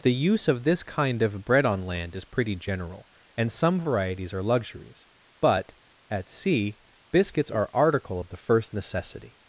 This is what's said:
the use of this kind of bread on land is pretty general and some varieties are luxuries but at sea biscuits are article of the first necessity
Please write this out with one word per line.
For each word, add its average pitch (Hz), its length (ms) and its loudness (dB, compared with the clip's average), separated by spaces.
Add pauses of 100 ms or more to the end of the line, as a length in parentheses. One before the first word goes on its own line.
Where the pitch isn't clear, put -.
the 127 100 4
use 170 340 2
of 123 160 2
this 165 200 2
kind 131 380 -2
of 101 240 0
bread 135 200 4
on 98 200 0
land 87 300 -6
is 95 100 -8
pretty 110 300 -2
general 92 540 -6 (280)
and 113 140 0
some 175 280 2
varieties 95 540 -2
are 95 100 -4
luxuries 110 640 -4 (320)
but 98 340 2 (360)
at 98 200 -4
sea 104 500 0 (320)
biscuits 170 400 0
are 104 220 0
article 131 460 2
of 90 120 -6
the - 80 -16
first 113 360 2
necessity 107 640 -8 (100)